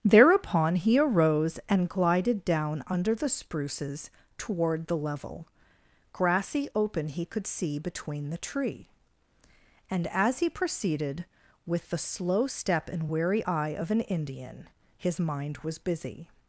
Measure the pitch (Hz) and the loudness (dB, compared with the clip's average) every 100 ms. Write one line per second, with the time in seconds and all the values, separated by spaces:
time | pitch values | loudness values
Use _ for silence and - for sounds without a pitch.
0 | 202 214 285 392 - 165 156 175 196 247 | 10 10 10 8 4 2 2 2 4 4
1 | 302 196 160 156 160 - - 196 180 190 | 4 4 4 4 0 -4 0 0 2 2
2 | 175 180 196 214 - 156 151 156 - 180 | 2 2 2 -2 0 0 0 -4 -2 -2
3 | 190 226 285 - - 156 143 - 139 143 | 0 0 -2 -4 -6 -6 -4 -6 -8 -8
4 | - _ _ - - 175 165 160 165 165 | -12 _ _ -12 -6 -2 0 0 -2 -4
5 | 147 143 - - - _ _ _ _ _ | -2 -6 -8 -12 -16 _ _ _ _ _
6 | _ - 180 180 190 285 277 214 214 170 | _ 0 2 2 0 -4 -2 -2 0 -2
7 | 151 147 165 220 - - 160 147 170 - | -4 -6 -4 -6 -6 -4 -4 -2 -6 -8
8 | - 147 143 170 - 277 269 - - _ | -8 -8 -6 -8 -6 -4 -4 -6 -18 _
9 | _ _ _ _ _ _ _ _ _ 185 | _ _ _ _ _ _ _ _ _ -2
10 | 170 185 214 254 339 - 359 - 190 151 | -2 2 0 2 -2 0 -4 -2 -2 0
11 | 143 139 - _ _ _ - 170 - 165 | -2 -6 -10 _ _ _ -4 -4 -2 -6
12 | - - 180 190 262 - - 165 - 170 | -6 -6 0 0 0 -2 0 0 -2 -6
13 | 156 160 170 214 - 165 151 - 165 220 | -4 -2 0 0 0 -2 -2 -4 -2 -2
14 | - 175 143 131 123 120 165 _ _ _ | 0 -4 -4 -8 -12 -16 -18 _ _ _
15 | 180 170 165 143 143 147 160 160 185 165 | -4 -2 -2 -2 -6 -6 -8 -6 -4 -4
16 | 127 - 165 _ | -6 -12 -18 _